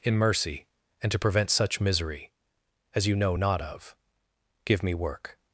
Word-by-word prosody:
In 115 Hz, -2 st, +2 dB
mercy, 90 Hz, -10 st, +1 dB, 0.4 s
and 105 Hz, -, 0 dB
to -, -, +1 dB
prevent 105 Hz, -3 st, +2 dB
such -, -, +3 dB
misery 85 Hz, -7 st, -1 dB, 0.6 s
as 105 Hz, -, +2 dB
you 105 Hz, -1 st, +2 dB
know 100 Hz, -3 st, +1 dB
not 95 Hz, 0 st, +1 dB
of, 80 Hz, -1 st, -12 dB, 0.7 s
give -, -, +2 dB
me 90 Hz, -2 st, -1 dB
work 85 Hz, 0 st, -7 dB
100 Hz, 160 wpm, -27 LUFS, 85-105 Hz, 0.7 s, such